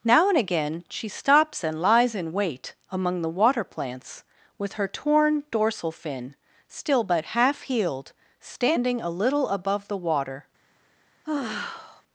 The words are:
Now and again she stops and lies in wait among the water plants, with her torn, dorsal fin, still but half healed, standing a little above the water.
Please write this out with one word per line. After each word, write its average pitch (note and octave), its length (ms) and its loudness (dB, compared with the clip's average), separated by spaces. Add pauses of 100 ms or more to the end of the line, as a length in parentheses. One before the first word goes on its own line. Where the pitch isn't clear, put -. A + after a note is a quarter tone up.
Now D4 260 6
and F#4+ 80 4
again E3+ 520 0
she - 180 -8
stops D4+ 560 2
and D#3 180 -2
lies A3+ 340 4
in E3 160 -4
wait F3 420 -4 (160)
among F#3 320 -2
the E3 80 -2
water G3+ 340 2
plants, - 600 -8 (340)
with G3 160 -6
her G3 140 -2
torn, D4+ 640 2
dorsal G#3+ 400 0
fin, C3 440 -8 (320)
still C4 360 0
but F3 340 -2
half B3+ 240 2
healed, F3 500 -2 (280)
standing B3 600 -2
a E3+ 120 -2
little B3+ 380 0
above G3 400 -2
the G3+ 80 -4
water. C#3+ 500 -2 (1700)